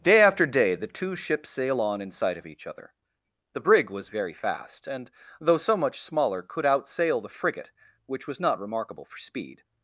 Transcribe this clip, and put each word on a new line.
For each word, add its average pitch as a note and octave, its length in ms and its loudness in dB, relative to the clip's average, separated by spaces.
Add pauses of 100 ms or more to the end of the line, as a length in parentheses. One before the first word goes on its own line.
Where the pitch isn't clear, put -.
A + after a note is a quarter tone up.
Day G#3 160 8
after F#3 280 6
day A#2+ 280 4
the F#2+ 120 -8
two F#3 280 -6
ships D3+ 340 -4
sail C3 340 -2
on G#2 180 0
in G2 100 -10
sight F2+ 280 -2
of E2+ 80 -16
each D#2 200 -16
other. - 280 -14 (580)
The C3 80 -6
brig E3 300 4
was G2 180 -8
very G2 240 -2
fast, - 560 -6
and, C3 240 -10 (300)
though D#3+ 160 4
so A3 180 2
much D3 240 -2
smaller, A#2 420 -2
could D3+ 220 -8
outsail C#3 580 0
the G2+ 60 -14
frigate, - 440 -6 (340)
which C3 200 -8
was C3+ 140 -8
not D3 200 0
remarkable G#2 440 -8
for - 140 -20
speed. C#2 440 -12 (220)